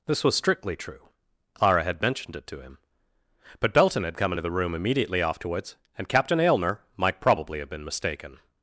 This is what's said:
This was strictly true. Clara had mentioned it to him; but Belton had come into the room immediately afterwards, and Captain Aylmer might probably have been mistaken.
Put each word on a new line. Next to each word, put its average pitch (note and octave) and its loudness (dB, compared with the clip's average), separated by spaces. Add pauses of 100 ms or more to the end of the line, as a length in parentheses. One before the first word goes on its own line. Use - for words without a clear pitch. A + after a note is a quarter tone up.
This - -2
was C#3 4
strictly G2+ -2
true. - -14 (440)
Clara F#2 4
had E2 -4
mentioned G#2+ -4
it D2 -12
to C#2 -12
him; C2 -20 (800)
but A2+ 0
Belton D#3 4
had E2+ -6
come F#2+ 0
into D#2+ -2
the E2+ -2
room F2 -2
immediately G2 0
afterwards, E2+ -4 (200)
and G2 -10
Captain D#3+ 2
Aylmer G#2+ 2 (160)
might F#2+ 0
probably D#2+ 0
have C#2+ -10
been D2+ -12
mistaken. D2 -8 (240)